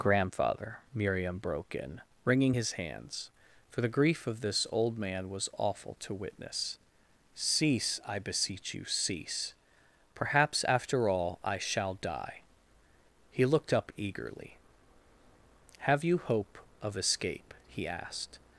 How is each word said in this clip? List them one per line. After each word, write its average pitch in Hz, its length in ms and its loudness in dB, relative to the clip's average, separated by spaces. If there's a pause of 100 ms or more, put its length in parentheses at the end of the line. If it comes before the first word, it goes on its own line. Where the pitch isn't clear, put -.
"Grandfather," 98 760 2 (160)
Miriam 92 420 0
broke 82 380 -4
in, 71 260 -8 (240)
wringing 131 300 4
his 120 220 0
hands, 62 580 -8 (400)
for - 100 -2
the 117 80 2
grief 147 380 4
of 113 160 -4
this 104 280 0
old 113 280 2
man 95 320 -2
was 98 260 -4
awful 104 440 -2
to - 120 -8
witness, - 640 -6 (580)
"cease, - 720 2
I 104 120 -4
beseech - 560 -4
you, 92 100 -10
cease. - 720 -4 (600)
Perhaps, - 500 4
after 123 440 4
all, 87 340 2
I 98 140 0
shall 95 380 -2
die." 67 480 -6 (880)
He 131 160 4
looked 147 260 2
up 117 240 2
eagerly. 87 640 -8 (1200)
"Have 147 260 2
you 170 140 4
hope - 420 0 (220)
of 101 160 -4
escape?" - 560 -2 (160)
he 87 180 -6
asked. - 520 -8 (200)